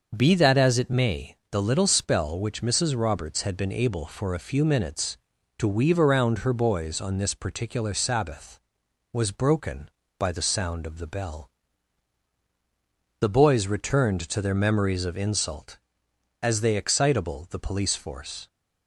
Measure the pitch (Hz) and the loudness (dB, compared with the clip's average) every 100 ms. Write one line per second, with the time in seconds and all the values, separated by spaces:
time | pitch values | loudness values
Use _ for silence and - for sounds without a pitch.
0 | _ 107 131 185 143 135 131 123 123 123 | _ 2 4 6 6 6 4 4 0 0
1 | 123 73 73 - _ 104 101 139 190 - | 0 -2 -8 -20 _ -2 2 2 2 2
2 | - 110 76 85 107 - 113 120 170 123 | 2 0 0 -2 -4 -2 -2 0 0 0
3 | 113 98 78 - 104 92 98 110 123 90 | 0 -2 -4 -6 -6 -4 -4 0 -2 -2
4 | - - 98 87 - 135 156 139 78 - | -8 -6 -4 -4 -2 0 2 2 -2 -4
5 | - - _ _ _ - 110 101 147 175 | -8 -8 _ _ _ -2 0 2 2 4
6 | 147 135 120 110 127 117 117 92 80 80 | 4 4 2 2 -2 0 2 0 -2 -6
7 | 98 95 101 - 95 - 117 123 107 95 | -4 -2 -2 -4 -8 -6 -6 -4 -4 -2
8 | - 117 85 80 - - _ _ _ _ | -2 -2 -4 -10 -18 -20 _ _ _ _
9 | _ 120 107 - 131 156 - 67 76 _ | _ -2 -2 0 2 2 -2 -8 -14 _
10 | _ _ 95 82 - - 90 85 80 82 | _ _ -2 0 -2 -2 -2 -4 -8 -10
11 | 82 98 92 76 - _ _ _ _ _ | -8 -8 -8 -10 -16 _ _ _ _ _
12 | _ _ _ _ _ _ _ _ _ _ | _ _ _ _ _ _ _ _ _ _
13 | _ _ 113 110 151 123 95 104 - 139 | _ _ 0 6 6 6 0 -4 0 2
14 | 120 92 82 - 98 98 104 107 98 92 | 2 0 -2 -4 0 2 2 2 2 0
15 | 90 87 101 101 - 73 - - _ _ | -4 -2 -2 -2 -4 -8 -16 -20 _ _
16 | _ _ _ _ 120 110 113 104 - - | _ _ _ _ -2 0 0 0 0 2
17 | 143 120 85 73 87 92 - 98 95 - | 4 2 -2 -8 -10 -8 -4 -2 -2 -4
18 | 80 67 - - - _ _ _ | -8 -12 -12 -14 -16 _ _ _